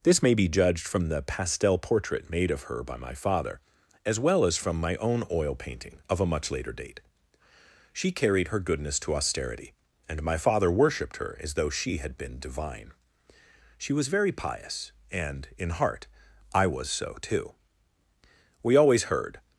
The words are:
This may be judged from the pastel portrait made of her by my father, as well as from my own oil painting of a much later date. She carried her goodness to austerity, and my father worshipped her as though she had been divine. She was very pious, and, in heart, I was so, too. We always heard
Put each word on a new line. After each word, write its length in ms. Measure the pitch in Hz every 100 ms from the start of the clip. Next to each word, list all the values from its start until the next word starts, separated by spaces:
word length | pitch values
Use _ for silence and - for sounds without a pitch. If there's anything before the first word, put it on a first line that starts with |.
This 200 | 165 180
may 100 | 127
be 140 | 113 92
judged 400 | 92 90 87 -
from 220 | 95 82
the 120 | 76
pastel 560 | - - 90 - 101 92
portrait 520 | - 113 - 76 -
made 200 | 82 90
of 140 | 71
her 200 | - 60
by 140 | 65 62
my 160 | 62
father, 460 | - 101 92 60 - _ _ _ _
as 160 | - 110
well 260 | 143 190
as 120 | 92 -
from 240 | 95 82
my 140 | 82
own 300 | - 113 120 -
oil 240 | 85 73
painting 440 | 65 - 62 - - -
of 140 | 87
a 40 | 92
much 240 | 78 -
later 220 | 69 -
date. 300 | 58 62 - _ _ _ _ _ _ _ _ _
She 200 | - 190
carried 360 | 180 117 98 90
her 120 | 107
goodness 380 | 90 78 73 -
to 140 | -
austerity, 600 | 76 - - 64 58 - _ _ _ -
and 140 | 78
my 160 | 80 82
father 320 | - 107 92
worshipped 480 | 92 151 - 69 -
her 180 | - -
as 100 | -
though 160 | 73 76
she 300 | - - 78
had 180 | 67 65
been 240 | 69 64
divine. 520 | 67 65 76 55 52 - _ _ _ _ _ _ _ _
She 160 | -
was 160 | 143 131
very 240 | 196 202
pious, 600 | - - 58 - - - _ _
and, 360 | 92 76 69 - -
in 120 | 87
heart, 360 | 82 127 - - _ _ _ -
I 120 | - 95
was 240 | 65 65
so, 280 | - - -
too. 340 | - 107 - _ _ _ _ _ _ _ _ _ _ _
We 140 | 117 135
always 280 | 151 117
heard 360 | - 69 50 - _